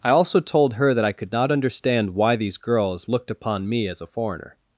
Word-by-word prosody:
I - - +1
also 175 +2 +5
told 145 -7 +2
her 135 +4 +3
that 115 -2 +2
I 105 - +2
could 100 -1 -11
not 125 +4 +1
understand 120 -6 0
why 110 +3 +4
these 105 -4 -4
girls 100 -7 -1
looked 125 +2 -2
upon 105 -2 -4
me 115 -2 -1
as 90 -3 -9
a 85 - -12
foreigner. 105 -6 -7
115 Hz, 225 wpm, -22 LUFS, 100-125 Hz, -, also